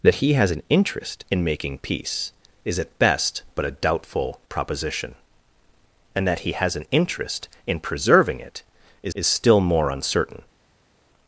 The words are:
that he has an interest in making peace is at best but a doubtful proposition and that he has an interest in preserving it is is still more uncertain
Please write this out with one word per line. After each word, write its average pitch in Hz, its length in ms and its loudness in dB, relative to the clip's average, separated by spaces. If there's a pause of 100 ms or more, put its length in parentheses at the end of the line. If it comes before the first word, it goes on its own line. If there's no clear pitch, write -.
that 92 120 8
he 143 180 2
has 107 180 4
an 78 180 -6
interest - 600 0
in 90 140 0
making 73 360 -4
peace - 520 -6 (340)
is 90 140 -2
at - 200 -8
best - 440 0 (120)
but 80 100 -2
a 71 60 -4
doubtful 71 680 -4 (100)
proposition - 680 -6 (1000)
and 95 120 0
that 85 120 0
he - 140 -4
has 90 220 -2
an 76 160 -8
interest - 560 -2 (200)
in - 120 -2
preserving 87 600 2
it - 240 -16 (400)
is 90 120 -6
is 90 120 -4
still 110 340 6
more 82 300 4
uncertain - 520 -4 (840)